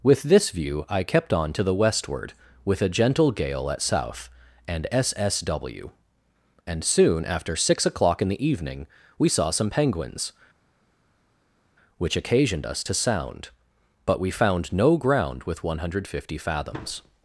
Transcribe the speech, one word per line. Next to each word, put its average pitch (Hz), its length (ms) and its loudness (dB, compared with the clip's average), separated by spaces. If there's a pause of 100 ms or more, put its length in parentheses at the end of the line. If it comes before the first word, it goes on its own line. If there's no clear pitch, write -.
With 131 200 6
this 190 260 6
view 73 400 -4
I 98 140 0
kept - 280 0
on 78 220 0
to 107 100 -2
the 92 120 2
westward, 95 580 -2 (320)
with 98 160 0
a 98 80 2
gentle 127 420 4
gale 69 380 -4
at 71 140 -4
south, 60 460 -4 (380)
and 82 240 -4
S 127 240 0
S 101 260 -2
W, 64 500 -8 (760)
and 82 180 -4
soon 101 400 4
after 85 320 -4
six - 300 0
o'clock - 340 2
in 101 80 2
the 101 200 -2
evening, 76 400 -4 (320)
we 156 100 4
saw 82 220 2
some 107 180 0
penguins, 92 640 -2 (1600)
which 85 200 -2
occasioned 101 500 2
us - 180 -6
to - 140 -4
sound; 80 540 -4 (580)
but 92 120 2
we 92 120 0
found 92 420 0
no 131 240 4
ground 110 460 0
with - 200 -6
one 82 140 -2
hundred 90 300 -4
fifty 78 320 -8
fathoms. - 640 -6 (220)